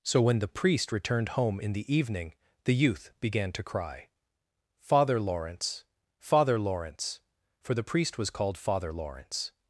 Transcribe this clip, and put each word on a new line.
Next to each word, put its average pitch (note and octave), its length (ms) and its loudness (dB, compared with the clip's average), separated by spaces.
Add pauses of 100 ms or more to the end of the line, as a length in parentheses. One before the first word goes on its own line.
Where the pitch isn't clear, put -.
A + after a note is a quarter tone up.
So - 160 2
when A#2+ 200 4
the G2+ 80 0
Priest - 460 0
returned A2+ 380 -2
home A2 300 0
in G#2 160 -4
the G#2+ 200 -4
evening G#2+ 400 -2 (320)
the B2+ 100 4
youth C3 440 2
began G#2 340 0
to - 100 -8
cry, D#2 460 -6 (680)
'Father C3+ 400 4
Lawrence! F2 680 -4 (340)
Father C3+ 400 4
Lawrence! F2 600 -6 (420)
'for - 100 -4
the A#2 100 -2
Priest - 360 -2
was G#2+ 120 -4
called G2 280 -2
Father F#2 340 -2
Lawrence. D2 600 -8 (180)